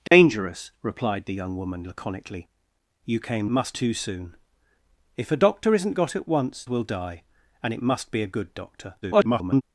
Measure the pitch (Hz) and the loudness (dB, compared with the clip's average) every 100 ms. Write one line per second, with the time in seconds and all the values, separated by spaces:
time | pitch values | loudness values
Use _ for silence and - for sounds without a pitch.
0 | - 175 165 107 95 90 - _ 110 - | 10 10 10 6 -4 -8 -16 _ -8 -2
1 | 117 101 92 98 92 92 92 90 90 - | -2 -2 -4 -6 -6 -6 -6 -8 -10 -10
2 | - 95 - 98 - _ _ _ _ _ | -8 -10 -10 -12 -14 _ _ _ _ _
3 | - 113 - 113 104 127 120 - 120 110 | -6 -4 -2 -4 0 0 -2 -4 -4 -2
4 | - 92 87 - _ _ _ _ _ _ | -6 -10 -12 -18 _ _ _ _ _ _
5 | _ - 117 151 196 - 220 214 196 190 | _ -10 -4 2 2 4 0 2 0 0
6 | 170 - - 156 127 - - 120 113 98 | -2 -2 -2 0 0 -6 -4 -4 -2 -6
7 | 90 85 _ _ _ _ 117 113 120 127 | -6 -10 _ _ _ _ -6 -2 -2 -2
8 | - 113 104 110 90 - 87 - 98 - | -2 -4 -4 -6 -6 -10 -14 -16 -18 -10
9 | 98 208 107 120 90 135 _ | 2 2 4 0 2 0 _